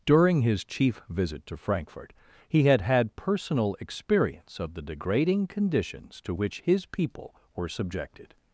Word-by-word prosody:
During 165 +1 +7
his 115 -5 +2
chief 130 -6 0
visit 85 -5 -3
to - - -10
Frankfort, - - -5 0.4
he 155 -2 +5
had 140 -2 +7
had 120 -3 +2
personal 150 - -1
experience - - -1
of 80 -1 -6
the 80 - -10
degrading 120 - 0
conditions 195 -5 -2
to - - -6
which 100 +3 -3
his 185 +1 +2
people 170 -5 -5 0.2
were 90 -1 -5
subjected. 95 +2 -7
125 Hz, 150 wpm, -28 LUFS, -, 0.4 s, During